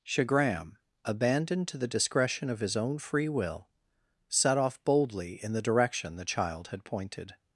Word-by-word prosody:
Shagram, 130 - +1 0.3
abandoned 145 - +1
to - - -9
the 125 -2 -2
discretion 130 +4 +1
of 120 -3 -4
his 105 -2 -1
own 120 +7 -1
free 150 0 -1
will, 145 - -4 0.6
set 135 0 +5
off 130 0 0
boldly 110 -12 +1
in 105 +1 -5
the 110 - -1
direction 115 -7 +1
the 90 0 -11
child 85 -3 -3
had 95 0 -10
pointed. 95 -4 -9
120 Hz, 160 wpm, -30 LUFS, 100-140 Hz, 0.6 s, set